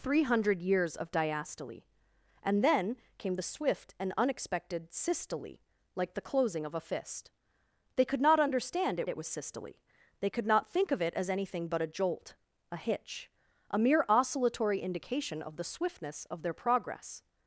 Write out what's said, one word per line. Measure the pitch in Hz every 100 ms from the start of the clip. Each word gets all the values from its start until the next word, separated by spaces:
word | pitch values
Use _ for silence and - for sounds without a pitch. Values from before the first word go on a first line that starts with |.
Three | - 294
hundred | 262 233 208 185
years | 180 190 170
of | - 165
diastole, | 165 156 151 151 - 131 90 _ _ _ _ _ _
and | - 202
then | 262 277 185 254 _ -
came | 190
the | 180
swift | - - 302 190 - -
and | 190 185
unexpected | 254 - - 175 _ 170 165
systole, | - - 349 - 156 101 65 _ _ _
like | - 180
the | -
closing | - 277 240 160
of | 151
a | 160
fist. | - 160 - - - _ _ _ _ _ _ -
They | 254
could | 254
not | 294 311
understand | 294 254 - 349 339 170
it | 175
it | 156
was | 151
systole. | 156 - 110 85 - _ _ _ _
They | 202
could | -
not | 214 214 -
think | 349 392
of | 220
it | 170
as | - 180
anything | 190 196 175 170
but | 165
a | 160
jolt, | - 185 160 - - _ _ _
a | 170
hitch, | - 208 - - - _ _ _ _
a | 220
mere | 233 311 -
oscillatory | 220 254 277 247 - 214 196
indication | 190 175 - 277 - 156
of | - 156
the |
swiftness | 175 - 349 - 151 - -
of | 175
their | 170
progress. | 160 240 247 165 - - - _ _